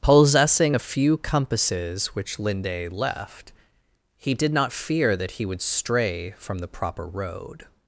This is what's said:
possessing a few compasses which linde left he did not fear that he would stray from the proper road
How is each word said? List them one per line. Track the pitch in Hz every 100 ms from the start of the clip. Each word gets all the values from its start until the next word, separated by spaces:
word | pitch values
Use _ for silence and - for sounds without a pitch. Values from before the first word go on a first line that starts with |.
possessing | - 147 143 143 147 - 156
a | 127
few | - - 143 156
compasses | - 151 135 113 - 92 87 92 -
which | 104 98 -
linde | 104 95 95 90 87
left | 92 131 - 104 - - - _ _ _ _ _ _
he | -
did | 127 151
not | 151 135
fear | - - 160 127 92
that | 95
he | -
would | 101 92
stray | - - - 120 110 87 90 -
from | - 95
the | 87
proper | - 90 -
road | 90 95 95 92 - 156 - _